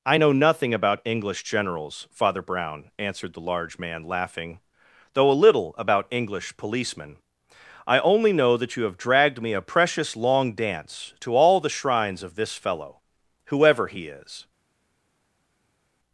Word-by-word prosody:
"I 155 - +5
know 155 -2 +5
nothing 150 -3 +3
about 100 -2 0
English 115 -4 -4
generals, 85 -8 -5
Father - - -1
Brown," 75 -5 -7
answered 95 -4 -7
the 80 - -15
large 85 -2 -6
man, 85 -2 -9
laughing, 85 -1 -7 0.5
"though 135 +1 +4
a 135 - +4
little 220 +9 +5
about 100 - 0
English 120 -4 -6
policemen. 105 - -7 0.7
I - - +4
only 210 +5 +4
know 125 -8 +3
that 125 0 -6
you 120 - -2
have 95 -5 -4
dragged 130 +3 +3
me 115 -1 -4
a 100 - -2
precious 170 - 0
long 125 +1 +1
dance 105 -5 -7
to - - -4
all 185 +3 +7
the 150 -3 -3
shrines 110 -8 -1
of 90 -3 -14
this 110 - -4
fellow, - - -7 0.5
whoever 150 +1 +4
he 90 -5 -12
is. - - -16
115 Hz, 150 wpm, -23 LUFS, 90-140 Hz, 0.7 s, all